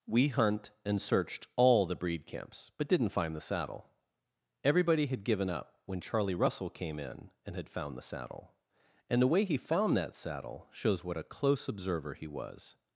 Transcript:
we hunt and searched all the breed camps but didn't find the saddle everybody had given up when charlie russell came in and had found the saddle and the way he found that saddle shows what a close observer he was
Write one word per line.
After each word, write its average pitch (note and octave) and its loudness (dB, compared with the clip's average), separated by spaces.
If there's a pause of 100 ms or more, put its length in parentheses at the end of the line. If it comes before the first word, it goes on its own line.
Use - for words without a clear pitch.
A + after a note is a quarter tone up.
we A#2+ 4
hunt G#2+ 2 (120)
and G2+ 2
searched - 0
all A#2+ 6
the E2+ -2
breed E2+ -4
camps - -12
but D3 -2
didn't C#3 2
find D#2+ 0
the D#2 -6
saddle D2+ -6 (760)
everybody D#3 2
had A#2 -4
given G2 2
up - -6
when F#2 -4
charlie G2+ 0
russell G2 0
came D#2 -6
in B1+ -10 (140)
and F2 -10
had F2 -8
found D2 -6
the - -10
saddle - -10 (560)
and B2 4
the B2+ 6
way F3 4
he F3+ 0
found F3 2
that E2 -2
saddle C#2 -8
shows G2+ 0
what F2 -4
a D#2 -6
close - 0
observer F2+ -4
he D#2 -10
was C2+ -10 (180)